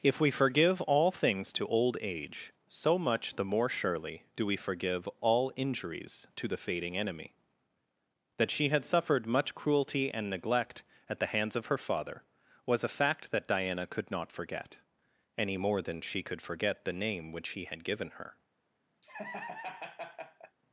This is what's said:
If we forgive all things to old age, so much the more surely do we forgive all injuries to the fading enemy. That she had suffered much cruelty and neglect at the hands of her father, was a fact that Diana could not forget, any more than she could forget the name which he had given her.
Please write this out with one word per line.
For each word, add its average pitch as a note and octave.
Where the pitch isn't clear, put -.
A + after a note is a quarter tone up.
If C#3+
we D3+
forgive D3+
all D#3
things G2+
to -
old A#2
age, E2+
so E3
much C3
the G2+
more G#2+
surely E2
do A2
we G2+
forgive F2+
all A#2
injuries F2+
to -
the F#2+
fading F2
enemy. F2+
That A2+
she D3
had C#3+
suffered C#3+
much B2+
cruelty C#3+
and A2
neglect G#2
at G#2+
the F#2+
hands G#2+
of G2
her C#3
father, -
was A#2+
a A#2+
fact C#3+
that -
Diana F#2
could -
not E2+
forget, -
any G2
more G2
than E2
she F#2
could F2
forget F#2+
the F#2
name F2+
which E2
he F#2
had E2
given F#2+
her. -